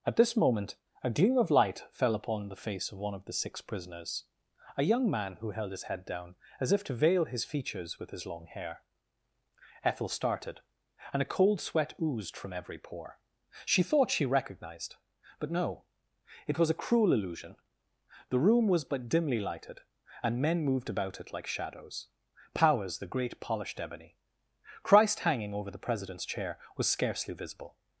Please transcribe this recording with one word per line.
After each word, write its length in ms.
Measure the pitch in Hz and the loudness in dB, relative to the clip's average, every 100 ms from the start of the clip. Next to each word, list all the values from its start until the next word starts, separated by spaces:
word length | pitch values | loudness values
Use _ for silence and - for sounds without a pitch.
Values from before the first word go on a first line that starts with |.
At 120 | - | 2
this 200 | 110 240 | 4 4
moment 420 | 226 151 110 101 - _ _ | 6 4 4 -2 -10 _ _
a 60 | 127 | -2
gleam 260 | 110 214 262 | 4 4 4
of 140 | 190 | 6
light 320 | 143 104 - - | 6 4 0 -14
fell 240 | - 123 | 0 0
upon 340 | 107 - 107 101 | 2 -2 -4 -4
the 60 | |
face 360 | 98 - 92 - | -6 -6 -4 -6
of 60 | 98 | -6
one 160 | 101 | -6
of 120 | 98 | -6
the 80 | - | -8
six 280 | - - - | -6 -6 -8
prisoners, 640 | - 101 87 87 85 - - _ _ _ - - | -8 -8 -6 -10 -8 -10 -12 _ _ _ -10 -2
a 60 | |
young 260 | 147 240 240 | 0 2 2
man 260 | 117 98 | 0 -2
who 160 | 87 110 | -6 -6
held 200 | 98 101 | -4 -6
his 120 | 95 | -6
head 220 | - 92 | -6 -8
down, 300 | 92 87 87 - - - | -6 -8 -8 -18 -20 -6
as 120 | 135 | 0
if 120 | 190 | 0
to 80 | - | 0
veil 320 | 120 156 185 | 2 4 4
his 200 | 165 123 | 0 -4
features 540 | - 147 - 98 85 - | -4 -4 -4 -6 -8 -10
with 100 | 92 | -10
his 160 | 95 | -10
long 220 | 95 85 82 | -8 -10 -10
hair. 340 | 104 85 82 _ _ _ _ _ _ _ _ - - | -8 -8 -10 _ _ _ _ _ _ _ _ -20 -2
Ethel 240 | 123 - 101 | -2 0 -4
started, 540 | - 123 104 - 82 _ _ _ _ - | -2 -2 -2 -6 -12 _ _ _ _ -4
and 80 | 139 | -2
a 40 | |
cold 360 | 139 - 196 208 | -2 4 4 4
sweat 320 | - 165 151 - | 0 0 0 -2
oozed 340 | 160 120 95 | -2 -2 -6
from 180 | - 98 | -8 -8
every 240 | 90 87 82 | -6 -6 -12
pore. 420 | - - - - _ _ _ - | -10 -10 -10 -14 _ _ _ -12
She 180 | - - | 0 2
thought 260 | 180 302 233 | 4 4 4
she 160 | - | 2
recognized, 680 | 135 135 - 95 82 85 - - _ _ - - | 2 2 0 -12 -12 -10 -12 -14 _ _ -20 -8
But 120 | 147 | -2
no; 320 | 170 135 92 _ _ _ _ _ - - | 0 0 -4 _ _ _ _ _ -10 -4
it 100 | 156 | 2
was 120 | 156 | 2
a 60 | |
cruel 380 | 160 - 233 208 | 2 2 4 6
illusion. 420 | 123 95 85 82 - _ _ _ _ _ - - | 4 2 -6 -10 -16 _ _ _ _ _ -20 -2
The 100 | 127 | 4
room 280 | 165 240 214 | 6 6 6
was 180 | 175 | 2
but 240 | 143 135 120 | 2 -4 2
dimly 300 | 160 160 117 | 2 2 0
lighted, 420 | 98 85 - - _ _ - - | 0 -6 -10 -14 _ _ -20 -4
and 180 | 120 120 | -2 2
men 220 | 151 170 | 2 2
moved 260 | 147 131 - | 2 0 0
about 300 | 104 98 - | -2 -4 -6
it 140 | - | -8
like 120 | 87 | -8
shadows; 640 | - - 82 - 80 - - _ _ - - | -6 -6 -6 -8 -12 -14 -14 _ _ -20 -12
powers 440 | - 160 123 95 - | 2 4 4 -2 -6
the 100 | 92 | -4
great 320 | 127 123 - | -4 -4 -8
polished 400 | - 110 104 - | -4 -4 -4 -8
ebony 360 | 82 - - _ _ _ _ _ - - | -8 -8 -14 _ _ _ _ _ -20 -14
Christ 360 | - 208 220 - | 6 6 8 0
hanging 340 | 180 131 104 | 0 0 -2
over 160 | 101 101 | -4 -6
the 80 | 107 | -6
president's 480 | - 110 95 92 | -4 -4 -4 -8
chair 320 | - - 92 82 - | -8 -4 -4 -6 -12
was 140 | - - | -2 -2
scarcely 440 | - 120 107 - | 0 0 -2 -6
visible. 420 | 87 87 - - _ _ _ | -6 -8 -8 -14 _ _ _